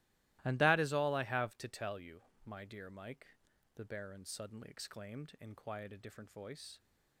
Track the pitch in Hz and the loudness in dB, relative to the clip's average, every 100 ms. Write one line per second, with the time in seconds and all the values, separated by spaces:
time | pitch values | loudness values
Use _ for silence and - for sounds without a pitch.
0 | _ _ _ - 127 127 151 160 151 147 | _ _ _ -2 0 8 10 10 6 6
1 | 147 139 113 123 117 - 123 - 107 101 | 4 4 2 2 2 -2 -8 -2 -2 -2
2 | 85 80 - _ - 98 101 104 95 98 | -8 -14 -18 _ -10 -8 -8 -8 -8 -8
3 | 104 131 - - _ _ _ - 104 107 | -10 -10 -16 -20 _ _ _ -10 -6 -4
4 | 98 98 95 - 104 110 - - - - | -6 -8 -8 -6 -6 -8 -10 -10 -8 -8
5 | 101 120 151 - 113 107 - 104 104 101 | -8 -6 -8 -10 -12 -8 -4 -4 -4 -8
6 | 107 - 104 104 101 147 - - _ _ | -12 -12 -12 -8 -8 -8 -12 -14 _ _
7 | _ _ | _ _